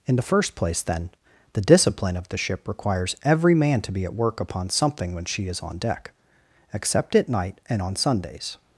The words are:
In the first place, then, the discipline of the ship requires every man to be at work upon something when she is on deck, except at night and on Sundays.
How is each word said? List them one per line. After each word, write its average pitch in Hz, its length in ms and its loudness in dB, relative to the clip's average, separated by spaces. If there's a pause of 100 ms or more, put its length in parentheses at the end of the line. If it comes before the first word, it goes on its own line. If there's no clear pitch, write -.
In 131 80 2
the 123 60 2
first - 340 0
place, 85 260 -2
then, 85 280 -4 (440)
the 110 80 0
discipline 101 540 6
of 90 140 -8
the 95 80 -6
ship - 300 -6
requires 92 560 -2
every 160 300 6
man 147 280 4
to - 100 -8
be 95 140 -2
at 85 80 -6
work 113 260 -2
upon 92 300 -4
something 92 440 -2
when 85 120 -6
she 95 220 -4
is 90 120 -6
on 85 200 -10
deck, - 340 -4 (640)
except - 420 -2
at 214 120 4
night 95 320 -2 (100)
and 110 120 0
on 95 140 -4
Sundays. - 640 -2 (200)